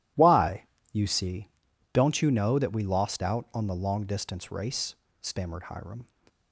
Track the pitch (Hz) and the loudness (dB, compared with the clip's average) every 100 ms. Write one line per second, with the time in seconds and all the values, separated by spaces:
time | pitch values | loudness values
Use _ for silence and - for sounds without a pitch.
0 | _ - 165 143 82 98 _ _ _ 107 | _ 6 8 8 4 -4 _ _ _ -2
1 | 101 - 92 92 101 _ _ _ _ 127 | 0 -2 -4 -6 -10 _ _ _ _ 2
2 | 139 - 151 117 104 139 135 110 98 95 | 2 2 2 2 2 2 0 -2 0 0
3 | 101 - 92 117 - 117 104 90 98 101 | 0 -2 -2 -4 -4 -4 -4 -2 -2 -2
4 | 101 101 - 92 - 92 107 - - - | -4 -6 -6 -10 -8 -8 -6 -6 -8 -12
5 | _ _ - - 90 82 - - - 117 | _ _ -10 -8 -6 -8 -10 -12 -12 -14
6 | 123 _ _ _ _ | -16 _ _ _ _